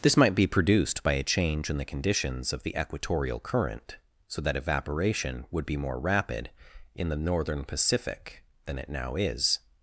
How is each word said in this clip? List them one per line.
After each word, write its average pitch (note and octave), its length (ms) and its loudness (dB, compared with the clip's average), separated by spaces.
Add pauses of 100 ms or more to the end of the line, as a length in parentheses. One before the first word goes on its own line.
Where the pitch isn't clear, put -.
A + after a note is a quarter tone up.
This - 160 6
might A#2+ 160 8
be G2 140 6
produced F#2 560 4
by D2 100 4
a C#2 100 0
change D#2 460 0
in D2 80 0
the C#2 80 -4
conditions C#2 680 -2
of - 100 -8
the - 140 -6
equatorial C#2+ 640 -2
current, C2+ 560 -4 (320)
so - 120 -6
that C#2+ 140 0
evaporation C#2+ 960 -2
would D#2 140 -2
be D2+ 120 -2
more C2 220 -4
rapid E2 520 -2 (440)
in E2+ 140 -2
the D2+ 80 0
northern D#2 480 0
Pacific - 800 -4 (200)
than C#2 140 -4
it - 100 -10
now B1+ 280 -4
is. C2+ 420 0 (240)